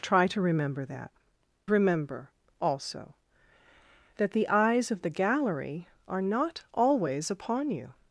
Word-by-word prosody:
Try 185 -2 +5
to 200 +2 -2
remember 145 -6 0
that. - - -12 0.6
Remember, 160 - +2 0.3
also, 140 0 -3 1.0
that 205 -3 +1
the 220 -1 +1
eyes 225 +3 +4
of 200 -6 -3
the 170 - -2
gallery 180 - -1 0.2
are 190 0 -3
not 260 +12 -1
always 230 - +2
upon 235 +8 -3
you. - - -7
195 Hz, 125 wpm, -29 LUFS, 160-225 Hz, 1.0 s, Try